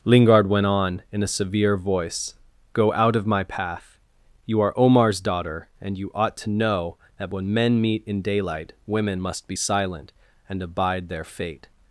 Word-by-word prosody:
Lingard 115 -4 +8
went 100 0 +3
on 95 -2 0
in 105 - -3
a 100 - 0
severe 100 +1 +1
voice 90 -3 -3 0.4
"Go 110 -2 +4
out 115 +1 +3
of 110 -2 0
my 100 -3 +2
path. - - -8 0.5
You 110 -1 0
are 105 -1 +2
Omar's 120 -5 +6
daughter, 90 -3 -4
and 100 0 -7
you 100 0 -7
ought 110 +2 0
to 110 - -8
know 105 -5 -1 0.2
that - - -8
when 95 +1 -4
men 115 +1 +3
meet 110 -1 0
in 100 -1 -3
daylight 90 -5 -3 0.2
women 105 -3 -1
must 90 -3 -7
be 95 - -7
silent 95 -5 -2 0.3
and 95 -1 -7
abide 90 0 -3
their 80 -3 -8
fate." - - -10
100 Hz, 175 wpm, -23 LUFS, 95-110 Hz, 0.5 s, Lingard